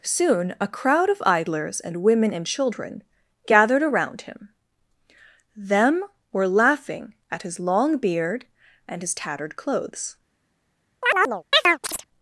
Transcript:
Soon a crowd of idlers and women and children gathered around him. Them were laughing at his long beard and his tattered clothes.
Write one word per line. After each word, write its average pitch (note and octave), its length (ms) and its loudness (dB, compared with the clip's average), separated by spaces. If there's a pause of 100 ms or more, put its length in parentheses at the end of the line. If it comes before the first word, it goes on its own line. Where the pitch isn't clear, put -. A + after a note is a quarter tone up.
Soon F3+ 580 0
a G3+ 80 -2
crowd D#4+ 420 0
of G4+ 160 -2
idlers E3 540 0
and F3 240 -8
women A3 300 4
and E3+ 140 -8
children - 560 -6 (440)
gathered A3 360 6
around G3+ 380 -4
him. - 280 -20 (1040)
Them G#3+ 480 2 (280)
were F#3+ 160 0
laughing A#3 680 0 (160)
at - 140 -8
his E3+ 160 -10
long G#3 380 0
beard F3 480 -2 (420)
and F3 160 -10
his F3+ 120 -6
tattered D3+ 440 -8
clothes. - 600 -6 (2000)